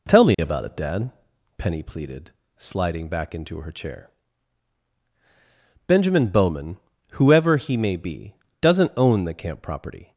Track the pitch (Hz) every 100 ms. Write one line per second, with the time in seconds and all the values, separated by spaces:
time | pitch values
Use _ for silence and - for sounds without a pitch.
0 | - 214 214 87 78 73 52 - 76 90
1 | 127 _ _ _ _ - 92 80 - 82
2 | 71 67 82 _ _ _ - 95 90 82
3 | 80 82 80 82 78 80 76 - 78 50
4 | - _ _ _ _ _ _ _ _ _
5 | _ _ _ _ _ _ _ _ - 185
6 | 185 180 113 101 92 73 76 92 _ _
7 | _ - 135 160 165 151 - 120 107 90
8 | 90 71 98 _ _ _ 160 180 165 -
9 | 127 107 85 80 87 71 - 73 - -
10 | 90